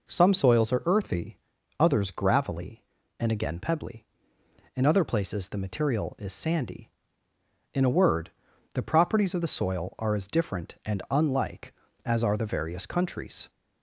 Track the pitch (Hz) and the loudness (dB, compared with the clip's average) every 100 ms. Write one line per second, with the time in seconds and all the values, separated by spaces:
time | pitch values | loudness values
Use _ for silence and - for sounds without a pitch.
0 | _ - 185 190 131 117 113 127 165 208 | _ 4 4 6 4 4 2 0 0 -2
1 | - 90 90 - _ _ _ _ 165 127 | 0 -4 -4 -14 _ _ _ _ 2 2
2 | 101 - 95 123 - 82 87 - _ _ | -2 0 2 2 0 -8 -10 -14 _ _
3 | _ _ 117 107 71 85 - 165 82 - | _ _ -2 0 -2 -4 -4 -4 -4 -12
4 | _ _ _ _ _ _ _ - 135 180 | _ _ _ _ _ _ _ 0 2 2
5 | 165 110 98 104 92 104 95 - 151 113 | 2 0 0 -4 -4 -4 -6 -2 -2 0
6 | 85 - 101 - 160 170 107 - - _ | -4 -6 -4 -2 0 -2 -2 -8 -16 _
7 | _ _ _ _ _ _ _ 139 131 147 | _ _ _ _ _ _ _ 2 2 4
8 | 180 82 82 _ _ _ _ - - 160 | 4 2 -4 _ _ _ _ -6 2 2
9 | 175 214 196 175 165 - 92 92 87 - | 4 2 2 0 -4 -2 0 0 -4 -4
10 | 110 104 95 160 - 95 - - - 101 | 0 0 0 -2 -2 -6 -8 -10 -4 -4
11 | - 139 156 131 95 - - _ _ _ | -2 0 2 0 -2 -8 -18 _ _ _
12 | 131 117 110 104 110 85 80 87 - 175 | -2 0 2 0 -2 -2 -4 -6 -4 -2
13 | 180 - 69 - - _ _ _ | -2 -6 -8 -10 -10 _ _ _